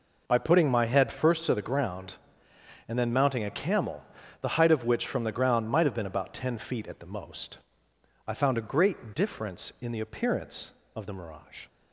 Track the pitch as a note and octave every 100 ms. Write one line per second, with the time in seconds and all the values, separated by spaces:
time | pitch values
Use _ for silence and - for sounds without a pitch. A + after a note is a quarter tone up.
0 | _ _ _ B2 - F3+ D3+ A#2+ A#2 C3+
1 | C3+ - D#3 E3 - G2+ G#2 C#3 A2+ F#2
2 | F#2+ - _ _ _ - - - - A#2+
3 | A#2+ B2 C#3 C3 G#2 - D#3+ G#3 A2 D2
4 | - - - - B2+ - E3 D3 A#2+ A#2+
5 | - B2 A2+ A2 C3 A#2 A2 C#3 D#3+ G#2+
6 | G2+ F#2+ F2+ - C3 A#2 - B2+ F#2+ F2
7 | E2+ G2+ D#2 - - - _ _ _ _
8 | _ _ - G#2 C#3 A#2 A2 C#3 G3 D#3
9 | A2 B2 G#3 - G#2+ F2 - - A#2+ A#2
10 | A2 - B3 C3 E2 - - _ _ A#2
11 | G2+ G2 E2+ D#2 - - - _ _